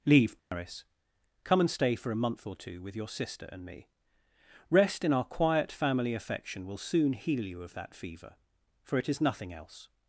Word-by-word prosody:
Leave 145 Hz, -6 st, +7 dB
Paris. 90 Hz, 0 st, -10 dB, 0.6 s
Come 185 Hz, -, +5 dB
and 175 Hz, -2 st, +5 dB
stay 125 Hz, -6 st, +2 dB
for 115 Hz, +1 st, -6 dB
a 110 Hz, +1 st, -2 dB
month 120 Hz, -2 st, -2 dB
or 95 Hz, -, -8 dB
two 90 Hz, -1 st, -12 dB
with 100 Hz, +2 st, -11 dB
your 110 Hz, -1 st, -6 dB
sister -, -, -7 dB
and 95 Hz, -2 st, -13 dB
me. 90 Hz, 0 st, -15 dB, 0.8 s
Rest 195 Hz, +1 st, +5 dB
in 150 Hz, -, +4 dB
our 130 Hz, -1 st, +2 dB
quiet 160 Hz, -1 st, +1 dB
family 125 Hz, -5 st, 0 dB
affection 95 Hz, -3 st, -7 dB
will 100 Hz, +1 st, -9 dB
soon 155 Hz, -6 st, +2 dB
heal 125 Hz, +1 st, -2 dB
you 90 Hz, -2 st, -10 dB
of 90 Hz, 0 st, -14 dB
that -, -, -10 dB
fever, 85 Hz, -2 st, -13 dB, 0.5 s
for -, -, -2 dB
it 130 Hz, +3 st, 0 dB
is 145 Hz, -, -2 dB
nothing 135 Hz, -, 0 dB
else. 80 Hz, -2 st, -16 dB
115 Hz, 195 wpm, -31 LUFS, 95-145 Hz, 0.8 s, Leave